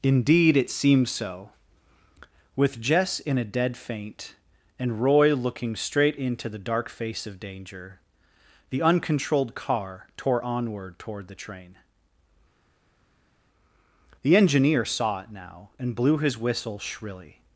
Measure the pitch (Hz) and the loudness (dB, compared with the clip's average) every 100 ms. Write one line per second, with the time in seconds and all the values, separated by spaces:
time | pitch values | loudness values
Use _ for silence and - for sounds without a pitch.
0 | 139 131 117 170 165 143 123 - 139 139 | 4 4 6 6 8 6 2 0 4 4
1 | 123 - 101 90 107 _ _ _ _ _ | 4 -2 -8 -8 -14 _ _ _ _ _
2 | _ _ - _ _ - 139 120 117 165 | _ _ -20 _ _ 0 0 0 0 2
3 | 185 - 151 131 110 123 123 120 - 110 | 2 -4 -2 -2 0 -2 -2 -4 -8 -8
4 | 104 - - _ _ _ _ - 127 110 | -8 -14 -18 _ _ _ _ -6 -4 0
5 | 127 147 151 139 123 - 120 110 - 147 | 4 6 6 4 -2 -4 -6 -6 -4 2
6 | 147 147 131 120 113 104 95 113 - - | 2 0 -4 -4 -6 -8 -4 -4 -4 -8
7 | 113 110 107 95 101 95 92 95 92 92 | -8 -8 -12 -12 -12 -12 -14 -16 -16 -20
8 | _ _ _ _ _ _ _ 131 165 175 | _ _ _ _ _ _ _ 0 2 2
9 | - 147 - 143 123 - - 117 95 92 | 0 -2 0 0 0 -6 -2 -2 -2 -12
10 | - - 135 120 123 120 120 104 92 87 | -18 -6 0 0 0 -4 -4 -6 -10 -12
11 | - 104 92 95 - 95 90 92 _ _ | -10 -10 -12 -14 -14 -14 -16 -20 _ _
12 | _ _ _ _ _ _ _ _ _ _ | _ _ _ _ _ _ _ _ _ _
13 | _ _ _ _ _ _ _ _ _ _ | _ _ _ _ _ _ _ _ _ _
14 | _ - 143 190 185 139 139 147 107 - | _ -4 4 6 6 6 4 2 -2 -2
15 | 113 98 98 104 87 87 104 _ 127 113 | -2 -2 -8 -14 -14 -16 -20 _ -6 0
16 | 131 156 147 117 117 117 120 104 - - | 2 2 0 -2 -2 -2 -6 -10 -10 -10
17 | 107 92 80 - _ | -12 -12 -16 -20 _